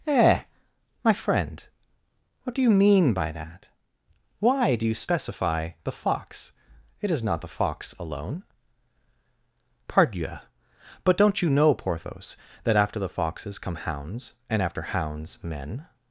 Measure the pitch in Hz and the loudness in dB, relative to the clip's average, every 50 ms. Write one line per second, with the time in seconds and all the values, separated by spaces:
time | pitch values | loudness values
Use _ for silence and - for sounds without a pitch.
0 | _ 302 285 254 208 123 90 - - _ _ _ _ _ _ _ _ _ _ _ | _ 2 4 6 6 6 4 2 -2 _ _ _ _ _ _ _ _ _ _ _
1 | _ 233 202 - - - 170 104 82 71 80 - - - _ _ _ _ _ _ | _ 0 0 0 0 0 0 0 0 -2 -8 -14 -16 -20 _ _ _ _ _ _
2 | _ _ _ _ _ _ _ _ _ 254 240 269 262 240 208 196 196 208 202 190 | _ _ _ _ _ _ _ _ _ -6 -2 2 4 4 6 6 6 6 6 6
3 | 175 135 101 90 80 78 78 80 78 80 85 - - _ _ _ _ _ _ _ | 6 4 2 2 -2 -4 -4 -8 -10 -10 -12 -18 -20 _ _ _ _ _ _ _
4 | _ _ _ _ _ _ _ _ 202 233 269 277 247 165 127 113 117 113 110 - | _ _ _ _ _ _ _ _ 0 0 2 2 2 2 2 2 0 -2 0 -2
5 | - - 175 160 - - 98 - 95 87 80 80 80 82 - _ _ 135 - - | -2 -2 -2 -2 -2 -6 -4 -2 -2 -2 0 -2 -4 -6 -8 _ _ -10 -10 -4
6 | - 196 160 - - _ - - - - _ _ _ _ - - - _ _ _ | -2 -2 -2 -2 -4 _ -10 -8 -8 -10 _ _ _ _ -20 -20 -20 _ _ _
7 | - 196 170 127 110 104 87 80 - 85 - - 104 82 76 - - - - - | -4 -2 -2 -2 0 -2 -2 -2 -4 -12 -4 -2 -2 -2 -2 -6 -10 -12 -10 -10
8 | 87 80 76 71 76 87 139 180 - _ _ _ _ _ _ _ _ _ _ _ | -8 -8 -6 -6 -6 -8 -8 -8 -10 _ _ _ _ _ _ _ _ _ _ _
9 | _ _ _ _ _ _ _ _ _ _ _ _ _ _ _ _ _ - - 202 | _ _ _ _ _ _ _ _ _ _ _ _ _ _ _ _ _ 2 4 4
10 | 170 123 98 87 78 - 80 80 - _ _ _ _ _ _ _ - - - - | 4 4 2 -6 -6 -6 -8 -12 -16 _ _ _ _ _ _ _ -20 -20 -20 0
11 | _ 185 180 - 208 214 196 - 180 160 139 143 151 156 127 - - 95 85 80 | _ 2 4 6 4 4 4 2 0 2 4 4 4 4 4 2 -2 -4 -4 -4
12 | - - - - - - - - - - - - - 117 107 104 104 104 - 107 | -6 -10 -12 -10 -10 -10 -10 -12 -16 -20 -20 -4 -2 2 4 4 2 2 0 -6
13 | 98 87 - - 85 82 82 - - 104 101 - - - 85 - - - 76 71 | -6 -4 -2 -2 -2 -2 -2 -6 -10 -8 -8 -6 -6 -6 -8 -6 -6 -6 -6 -6
14 | 71 78 101 123 - - - _ _ _ 117 104 95 85 - - 85 - - 92 | -8 -8 -8 -8 -8 -8 -10 _ _ _ -2 0 0 -2 -2 -6 -8 -4 -2 -2
15 | 80 76 76 76 78 78 - - - 85 80 71 69 73 98 139 165 _ _ _ | -2 -2 -4 -6 -6 -6 -8 -6 -6 -8 -6 -6 -6 -8 -8 -10 -10 _ _ _
16 | _ _ | _ _